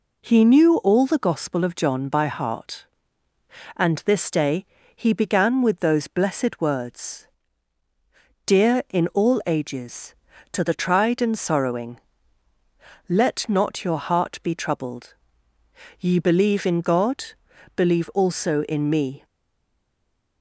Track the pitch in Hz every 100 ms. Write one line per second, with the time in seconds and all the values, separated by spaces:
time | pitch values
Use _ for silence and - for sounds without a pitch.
0 | _ _ - 233 226 269 330 330 190 220
1 | 262 302 185 160 - 175 180 170 151 131
2 | 135 151 151 - 123 113 - - _ _
3 | _ _ _ _ _ - - - 175 156
4 | - 208 - 170 143 170 - _ _ _
5 | 233 185 214 196 208 262 240 190 165 151
6 | - - 190 - 247 - 156 135 123 -
7 | - - _ _ _ _ _ _ _ _
8 | _ _ _ _ - 190 220 247 - 185
9 | 170 196 220 254 - 156 147 131 120 -
10 | - _ _ - _ - 170 160 - 185
11 | 220 240 233 220 - 151 131 120 117 120
12 | _ _ _ _ _ _ _ _ - -
13 | - 180 247 - - 190 208 - 185 156
14 | - 175 - - 180 165 - 143 127 123
15 | - _ _ _ _ _ _ _ - _
16 | 180 180 180 170 208 202 190 170 170 170
17 | 214 269 - - _ - - - 175 170
18 | 165 - 185 - 185 151 151 151 147 156
19 | 135 135 _ _ _ _ _ _ _ _
20 | _ _ _ _